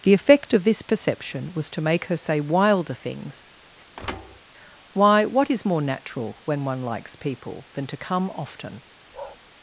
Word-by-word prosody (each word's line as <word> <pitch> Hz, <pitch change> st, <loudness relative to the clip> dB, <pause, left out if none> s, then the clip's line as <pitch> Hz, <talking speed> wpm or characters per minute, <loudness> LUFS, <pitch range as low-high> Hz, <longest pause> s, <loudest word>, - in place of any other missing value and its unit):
The 195 Hz, -, +7 dB
effect 280 Hz, +8 st, +6 dB
of 220 Hz, -5 st, +5 dB
this 225 Hz, 0 st, +3 dB
perception 170 Hz, -, -3 dB
was 155 Hz, -3 st, -3 dB
to 170 Hz, -, -5 dB
make 160 Hz, +2 st, +1 dB
her 175 Hz, -, -2 dB
say 155 Hz, -1 st, -1 dB
wilder 175 Hz, -1 st, +2 dB
things. 70 Hz, -, -10 dB, 1.5 s
'Why, 210 Hz, +1 st, +6 dB
what 275 Hz, +3 st, +2 dB
is 230 Hz, -5 st, -1 dB
more 165 Hz, -5 st, +1 dB
natural, 135 Hz, -5 st, -6 dB
when 145 Hz, -2 st, -2 dB
one 130 Hz, -1 st, -4 dB
likes 115 Hz, -4 st, -7 dB
people, 135 Hz, -4 st, -9 dB
than 140 Hz, -1 st, -6 dB
to 145 Hz, -, -7 dB
come 185 Hz, +4 st, -3 dB
often? -, -, -11 dB
165 Hz, 155 wpm, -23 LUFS, 140-205 Hz, 1.5 s, The